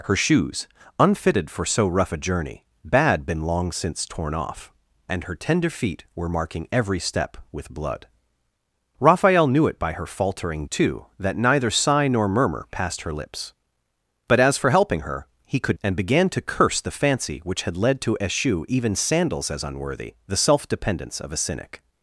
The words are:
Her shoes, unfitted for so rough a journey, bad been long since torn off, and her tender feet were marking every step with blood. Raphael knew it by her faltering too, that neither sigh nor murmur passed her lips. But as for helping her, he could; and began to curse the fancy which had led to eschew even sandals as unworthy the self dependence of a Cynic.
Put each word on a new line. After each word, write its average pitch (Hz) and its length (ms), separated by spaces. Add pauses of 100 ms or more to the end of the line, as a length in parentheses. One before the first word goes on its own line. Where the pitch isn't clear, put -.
Her 101 100
shoes, 92 520 (320)
unfitted 160 520
for 90 140
so 104 220
rough 92 240
a 85 60
journey, 82 460 (200)
bad 107 420
been 80 180
long 85 280
since - 360
torn 78 260
off, - 380 (360)
and 87 180
her 90 100
tender 165 340
feet - 360 (100)
were 85 140
marking 82 420
every 98 280
step - 380 (140)
with - 220
blood. 73 340 (920)
Raphael 175 460
knew 139 220
it - 100
by 80 160
her 85 140
faltering 85 640
too, 87 360 (140)
that 95 160
neither 123 340
sigh 143 380
nor 113 180
murmur 98 460
passed 90 300
her 82 100
lips. - 400 (760)
But 120 140
as 135 160
for 131 140
helping 160 320
her, 69 260 (160)
he - 160
could; - 220
and 98 120
began 127 360
to - 120
curse - 380
the - 180
fancy 117 460
which 90 200
had 87 120
led 123 240
to 113 180
eschew 98 520
even 117 260
sandals 151 540
as 73 120
unworthy 69 520 (120)
the 95 120
self - 320
dependence 82 500
of 73 140
a 76 40
Cynic. - 460 (200)